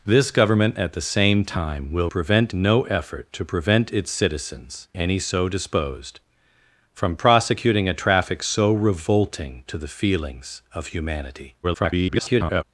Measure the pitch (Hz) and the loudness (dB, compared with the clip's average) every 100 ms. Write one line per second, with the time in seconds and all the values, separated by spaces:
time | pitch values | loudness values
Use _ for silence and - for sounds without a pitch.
0 | 101 123 135 - 107 107 107 107 87 87 | 4 2 4 2 4 4 2 0 -4 -4
1 | - 104 101 101 98 92 80 71 69 85 | -4 2 4 4 0 -4 -4 -6 -4 -2
2 | 87 95 80 107 117 90 98 113 - 92 | -2 -2 2 2 2 0 2 2 2 -4
3 | - - - - 87 90 92 107 113 107 | -4 -14 -14 -12 -6 -2 2 2 2 -4
4 | 90 - 95 73 - 64 62 - - 92 | -4 -2 -2 -2 -8 -14 -16 -18 -16 -6
5 | 87 95 - 92 92 95 - 98 71 62 | -2 -2 -2 -2 -2 -4 -2 -2 -2 -8
6 | - - _ _ _ _ _ _ _ - | -14 -20 _ _ _ _ _ _ _ -4
7 | 95 82 120 117 - 113 120 104 95 85 | -4 2 6 6 4 0 2 2 0 0
8 | - 92 90 90 - - 104 107 107 90 | 4 4 2 -6 -4 0 2 4 2 0
9 | 80 104 98 - 71 64 - 85 73 - | 0 2 0 -4 -10 -12 -12 -10 -10 -4
10 | 101 92 73 62 - - _ - - 90 | 0 0 -4 -12 -16 -18 _ -12 -8 -8
11 | 80 76 67 - - _ 87 85 82 90 | -6 -6 -8 -14 -20 _ -4 0 0 2
12 | 92 95 - 120 82 90 - | 0 -2 0 0 2 -2 -2